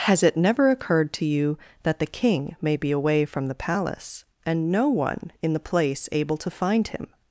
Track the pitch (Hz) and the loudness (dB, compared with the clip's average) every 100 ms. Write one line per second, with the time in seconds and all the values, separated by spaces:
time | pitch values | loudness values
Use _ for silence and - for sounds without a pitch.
0 | - 190 170 160 185 247 269 262 - 165 | 4 4 4 4 2 4 4 2 2 2
1 | 156 - 156 147 147 156 - _ 165 156 | 2 -2 -2 0 0 -2 -10 _ -4 -2
2 | 151 - 247 160 139 - 156 151 143 143 | -4 0 0 0 -4 -4 -2 0 0 0
3 | 151 151 147 143 135 135 - 185 180 - | 2 2 0 -2 -4 -6 -4 -2 -2 -6
4 | - - _ _ - 165 160 190 285 214 | -10 -12 _ _ -4 -2 0 0 2 0
5 | 131 - - _ 160 156 - 175 147 135 | -2 -4 -10 _ -2 -2 0 0 0 -2
6 | - 151 151 151 185 - 196 226 202 - | -2 -2 -2 -4 -4 -4 0 0 -2 -6
7 | - _ _ | -12 _ _